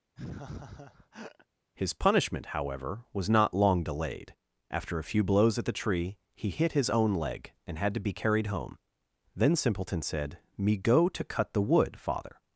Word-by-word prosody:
His - - -1
punishment, - - +2
however, 70 - -5
was 100 -1 -3
not 110 -3 +5
long 95 -3 +4
delayed. 75 -2 -6 0.4
After 85 - -4
a 80 - -5
few 105 +7 +1
blows 105 +4 +4
at 120 - -3
the - - -1
tree, 95 -2 -2 0.2
he 105 - -4
hit 165 - 0
his 140 -5 +2
own 110 -3 +3
leg, 75 -8 -5 0.2
and 80 -2 -8
had 100 +3 0
to - - -2
be 100 0 -2
carried 110 +2 0
home. 100 -4 -6 0.6
Then 160 +5 +4
Simpleton 95 - -1
said, 75 -2 -4 0.2
'me 105 +2 +2
go 120 - +5
to - - -5
cut - - -3
the 105 - +2
wood, 100 - +3
father.' - - -6
100 Hz, 165 wpm, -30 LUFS, 85-110 Hz, 0.6 s, not